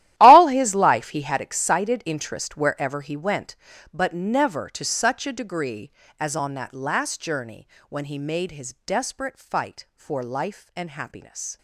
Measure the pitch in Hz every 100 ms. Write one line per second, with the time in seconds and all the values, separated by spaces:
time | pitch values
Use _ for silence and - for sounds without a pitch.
0 | _ _ 226 311 330 262 247 196 175 117
1 | - - 139 139 107 - - 175 202 247
2 | 165 151 - - - - 147 - 139 143
3 | 143 147 180 175 - - - - - 160
4 | 185 175 190 254 285 147 98 - 143 -
5 | 226 247 277 247 208 170 135 107 - _
6 | - _ 151 143 143 139 120 135 135 202
7 | 277 - 165 147 117 107 - - _ 143
8 | 143 143 147 165 180 147 123 - - 202
9 | 262 - 269 _ - 180 107 - - _
10 | - 143 123 131 180 208 _ - 175 147
11 | 120 98 90 - - -